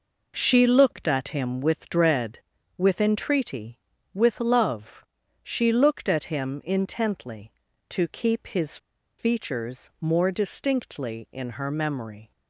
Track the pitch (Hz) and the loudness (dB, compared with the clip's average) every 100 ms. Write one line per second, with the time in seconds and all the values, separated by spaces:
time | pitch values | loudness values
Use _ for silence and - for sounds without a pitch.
0 | _ _ _ - - 247 247 247 269 - | _ _ _ -2 4 6 6 6 4 2
1 | - 135 - 143 127 127 143 160 - 170 | 0 0 -2 -4 -2 -2 0 -2 -2 2
2 | 165 135 113 - _ _ _ - 190 - | 4 2 -2 -10 _ _ _ 0 0 2
3 | 214 214 - 285 240 123 110 - _ _ | 0 0 0 -2 -2 -8 -10 -16 _ _
4 | _ 190 233 - 233 247 185 110 101 - | _ 0 0 2 0 2 2 -2 -10 -20
5 | _ _ _ _ - - 233 233 294 - | _ _ _ _ -8 0 2 4 4 2
6 | - 156 - 147 131 139 - 190 190 - | -2 -2 -2 -4 -4 -6 -2 -2 -2 -2
7 | 220 196 127 110 98 _ _ _ _ - | -2 -2 -8 -12 -14 _ _ _ _ -4
8 | 170 - 226 226 - 190 156 - _ _ | -4 0 0 0 -2 -4 -2 -6 _ _
9 | _ _ 226 233 - 123 113 127 - _ | _ _ -2 -2 -2 -6 -6 -10 -14 _
10 | 160 165 185 185 196 - 277 262 - - | 0 2 2 0 -4 -2 -2 -2 -4 -8
11 | 123 113 - 131 123 117 139 151 151 139 | -6 -6 -10 -8 -8 -4 -4 -2 -2 -2
12 | 110 104 110 _ | -8 -12 -20 _